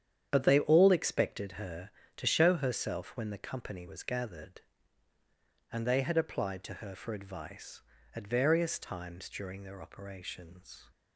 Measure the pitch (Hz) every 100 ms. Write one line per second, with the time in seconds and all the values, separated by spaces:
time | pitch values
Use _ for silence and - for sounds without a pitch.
0 | _ _ _ 139 147 143 - 160 196 175
1 | - - 107 - 98 - 98 85 101 _
2 | _ - - - 170 175 131 - - 87
3 | - - 107 101 - 127 - 95 90 85
4 | - 123 120 85 78 - _ _ _ _
5 | _ _ _ _ _ _ _ 117 117 131
6 | 131 160 156 - 101 95 - - 104 95
7 | - 104 98 90 78 - - - _ _
8 | _ - 101 120 143 165 165 - - 90
9 | 87 87 - - 95 98 98 98 82 -
10 | 98 95 90 - 85 90 - - - _
11 | _